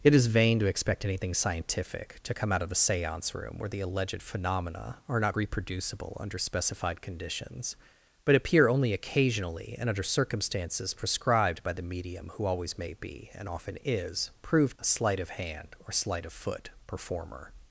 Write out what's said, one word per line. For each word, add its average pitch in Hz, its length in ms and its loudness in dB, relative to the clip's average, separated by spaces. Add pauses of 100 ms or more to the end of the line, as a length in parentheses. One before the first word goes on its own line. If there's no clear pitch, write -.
It 147 120 10
is 127 100 6
vain 113 320 6
to 107 80 2
expect 98 400 0
anything 92 300 -2
scientific - 880 -4
to - 100 -6
come - 180 -2
out 90 120 2
of 85 60 -4
the 92 60 -6
seance 85 600 2
room - 240 -8
where 107 100 -4
the 101 120 -6
alleged 95 420 -4
phenomena 92 720 -4 (100)
are 120 120 0
not 104 180 0
reproducible 98 880 -4
under 95 160 -6
specified 87 640 -2
conditions - 760 -8 (480)
but 139 120 6
appear 135 340 6
only 123 240 4
occasionally 107 840 0
and 120 120 0
under 101 140 0
circumstances - 880 0
prescribed 110 720 2
by 87 100 -2
the 92 80 -6
medium 90 520 -8
who 107 120 -2
always 90 320 0
may 85 160 -6
be - 400 -12
and 95 160 -10
often 87 340 -8
is 92 480 -2 (100)
proved 151 360 4
a - 60 -8
sleight 101 360 4
of 87 100 -4
hand, 82 440 -8 (140)
or - 40 -6
sleight 87 340 0
of 82 60 -10
foot, - 380 -6 (160)
performer. 82 680 -8 (180)